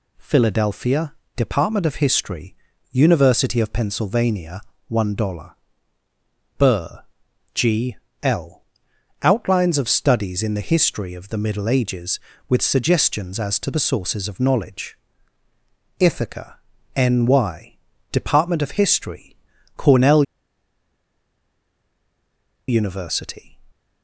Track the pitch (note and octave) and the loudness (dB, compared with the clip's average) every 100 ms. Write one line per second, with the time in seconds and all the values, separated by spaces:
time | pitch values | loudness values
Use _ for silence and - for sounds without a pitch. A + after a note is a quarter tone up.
0 | _ _ - C#3 A#2 G2+ G#2+ - B2 C#3+ | _ _ 0 2 2 0 -2 -2 -2 -2
1 | D#3+ - _ - A#2+ - F3+ A3 E3 - | -4 -10 _ -6 -2 0 0 0 -2 0
2 | C#3+ - - E2 F2 - _ _ _ B2 | 0 0 -4 -10 -10 -20 _ _ _ 2
3 | D#3+ D#3+ C3+ B2 B2 A#2 A2 - G#2+ - | 4 6 4 4 0 0 0 0 -2 -4
4 | G#2 A#2 A#2+ G#2 D#2+ F2 - _ _ A2+ | -2 0 0 -2 -8 -14 -16 _ _ -2
5 | G#2+ G#2 G2+ F2 F#2 _ _ _ _ _ | 0 -2 -4 -4 -14 _ _ _ _ _
6 | _ _ _ _ _ _ C3+ G#2 E2 - | _ _ _ _ _ _ 2 2 -4 -16
7 | - _ _ _ _ - A#2+ A2 B2 - | -20 _ _ _ _ -2 0 0 -4 -8
8 | _ _ C3+ G2+ E2 - _ _ _ _ | _ _ -2 -2 -6 -20 _ _ _ _
9 | _ _ D3 A#3 - F#3 F3+ C#3+ B2 - | _ _ 2 2 2 2 2 0 -2 0
10 | - A#2+ G2 F#2 G#2+ G#2 - D#3+ - - | 2 2 0 -4 -4 -4 0 0 0 -4
11 | F#2 F2+ F#2+ G#2+ G#2+ G#2 G2+ C3 A2+ F2+ | -8 -10 -8 -4 -2 -2 0 0 0 -6
12 | F2 - - - _ B2+ - C3+ C#3 F3 | -8 -10 -10 -20 _ 0 2 0 2 0
13 | - - F2+ G2 G2+ - - D3+ - A2+ | 0 -4 -8 -6 -4 -4 -4 -4 -2 -4
14 | F#2 G#2 G2+ G2 C3 B2+ E2 - - - | -4 -6 -8 -2 0 0 -2 -12 -14 -16
15 | _ _ _ _ _ _ _ _ _ _ | _ _ _ _ _ _ _ _ _ _
16 | F3+ - A#2 - - - _ _ _ - | 0 0 -8 -8 -16 -20 _ _ _ 0
17 | B2+ B2 A#2+ C3+ G2+ E2 - _ _ _ | 2 2 4 2 2 -6 -18 _ _ _
18 | _ C#3 - D3+ E3+ E3 D3 - G3+ - | _ -4 2 0 2 -2 -2 0 0 0
19 | G#2 E2 - _ _ _ _ - D3+ C3 | -4 -12 -16 _ _ _ _ 0 4 6
20 | C3 D3+ C#3+ _ _ _ _ _ _ _ | 6 4 2 _ _ _ _ _ _ _
21 | _ _ _ _ _ _ _ _ _ _ | _ _ _ _ _ _ _ _ _ _
22 | _ _ _ _ _ _ - A2+ G#2 F#2 | _ _ _ _ _ _ 0 0 0 -4
23 | E2 - - - - - - _ _ _ | -6 -8 -8 -16 -18 -20 -20 _ _ _